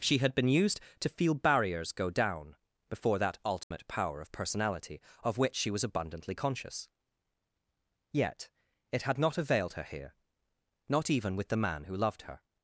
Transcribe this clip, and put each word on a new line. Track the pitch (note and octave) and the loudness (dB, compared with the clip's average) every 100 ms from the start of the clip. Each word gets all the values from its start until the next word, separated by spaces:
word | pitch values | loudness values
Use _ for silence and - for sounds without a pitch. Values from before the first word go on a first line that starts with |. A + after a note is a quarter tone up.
She | - C#3+ | 4 4
had | C3 | 4
been | C3+ B2+ | 4 4
used | D3 G3+ - - - | 6 4 0 -10 -6
to | D3+ | -6
feel | - E3+ | 2 2
barriers | D3 D#3 C#3 G2+ E2+ E2 | 4 4 4 4 -2 -4
go | - F#2 | -2 0
down | F2+ G#2+ E2+ D2+ - _ _ _ | 2 0 0 -10 -20 _ _ _
before | - A#2 G2+ | -2 0 2
that | F#2+ - | 0 0
ultimate | G#2+ F#2 - D#2+ - | -2 -2 -6 -12 -8
power | - F2+ D2 | -2 -2 -4
of | D2+ | -12
personality | - F#2 G#2 G#2+ F2 - D2+ - - | -6 -4 0 0 -2 -8 -14 -16 -4
of | A#2+ A2 | -4 0
which | C3 | 0
she | - A2 | 0 -2
was | G2+ | -2
abundantly | A2+ F2+ D#2+ E2 F2 | -2 -2 -4 -8 -8
conscious. | F#2+ C#3 B2+ - - - _ _ _ _ _ _ _ _ _ _ _ _ | -2 -2 -4 -8 -12 -14 _ _ _ _ _ _ _ _ _ _ _ _
Yet | D3 F#2+ - - _ _ _ _ | 0 0 -2 -20 _ _ _ _
it | B2+ | -4
had | - B2+ | -2 0
not | D#3 F3 | 0 0
availed | D3 B2 F2 | 0 0 0
her | - | -6
here | D2 D2 C2+ _ _ _ _ _ _ _ - | -10 -10 -12 _ _ _ _ _ _ _ -2
not | C#3+ D#3 | -2 2
even | C3+ G2+ F#2+ | 0 0 -2
with | - | 0
the | |
man | A2+ G#2 D2+ | 0 0 -2
who | E2 F#2+ | -6 -2
loved | A2 - | -2 -2
her. | - C#2 _ _ | -16 -16 _ _